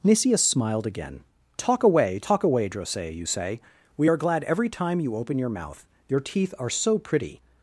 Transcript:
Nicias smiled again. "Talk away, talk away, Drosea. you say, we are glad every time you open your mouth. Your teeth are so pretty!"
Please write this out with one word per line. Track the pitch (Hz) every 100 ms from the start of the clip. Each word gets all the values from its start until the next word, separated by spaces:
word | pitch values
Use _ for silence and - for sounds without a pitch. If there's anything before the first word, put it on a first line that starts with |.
Nicias | 190 214 262 220
smiled | - 135 110 110 107
again. | 90 71 67 - _ _ -
"Talk | - 247
away, | 226 160 104 95
talk | - 208
away, | 185 127 101
Drosea. | 101 85 107 82
you | 82 82
say, | - 90 113 - _ _ -
we | 156
are |
glad | 165 170 165
every | - 165 233
time | - 175 175
you | 143 110
open | 120 135
your | 127
mouth. | 98 78 71 - _ _
Your | 135
teeth | 135 196 190 -
are | 120
so | - - 196
pretty!" | - 151 76 - _ _